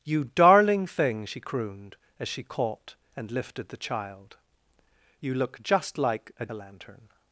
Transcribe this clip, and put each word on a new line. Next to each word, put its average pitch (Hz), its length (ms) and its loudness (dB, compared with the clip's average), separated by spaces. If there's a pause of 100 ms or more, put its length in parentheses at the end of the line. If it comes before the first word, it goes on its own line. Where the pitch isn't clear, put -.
"You 151 200 0
darling 190 640 6
thing!" 113 400 -2
she - 120 -10
crooned, 101 560 -8 (240)
as 123 80 -6
she - 140 -10
caught - 540 -6 (200)
and 113 140 -8
lifted 120 400 -6
the 117 80 -12
child. 98 580 -10 (840)
"You 131 160 -4
look 127 280 -4
just - 380 -2
like 120 400 0
a 117 120 -6
O' 113 40 -8
lantern." 101 520 -16 (240)